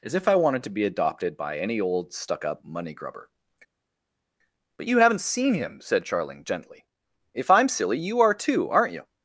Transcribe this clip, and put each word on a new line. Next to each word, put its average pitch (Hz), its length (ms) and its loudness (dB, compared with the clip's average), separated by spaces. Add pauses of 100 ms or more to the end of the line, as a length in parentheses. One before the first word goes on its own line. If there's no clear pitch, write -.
As 120 120 -6
if 185 120 0
I 196 80 6
wanted 143 280 2
to 110 60 -10
be 104 140 0
adopted 87 540 -2
by 76 200 -4
any 107 220 -2
old 90 340 -2
stuck - 300 -6
up 78 220 -6
money 82 300 -8
grubber!" - 360 -14 (1500)
"But - 100 -10
you 240 160 2
haven't 226 200 6
seen 254 340 -2
him," 73 280 -4
said 95 240 0
Charling 73 400 -4
gently. - 400 -8 (480)
"If 131 180 0
I'm 226 160 6
silly, 107 320 -2
you 208 220 -2
are 214 120 6
too, 208 360 0
aren't 202 240 0
you?" 78 100 -12 (220)